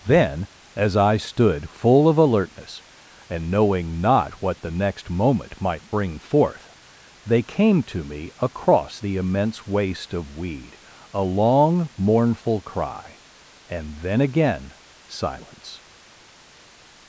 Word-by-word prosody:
Then, 85 +8 +3 0.3
as 105 +1 +1
I 105 +1 +5
stood 80 -5 0
full 135 +6 +5
of 160 -1 +5
alertness, 115 - +1 0.5
and 85 -1 -6
knowing 95 -5 +1
not - - +2
what - - -3
the 85 - -8
next 95 +2 -4
moment 115 +9 0
might 90 -1 -5
bring 95 -8 -3
forth, - - 0 0.6
they 115 +2 +3
came 200 - +3
to 90 -6 -8
me 75 +1 -12
across - - +1
the 100 -2 -4
immense 100 +4 -2
waste 100 -2 -3
of 80 -5 -8
weed, 80 -6 -11 0.4
a 100 - -1
long, 135 - +3
mournful 110 +1 +1
cry, - - -9 0.5
and 80 -3 -10
then 100 +8 0
again 130 - 0 0.3
silence. - - -9
100 Hz, 125 wpm, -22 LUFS, 85-115 Hz, 0.6 s, I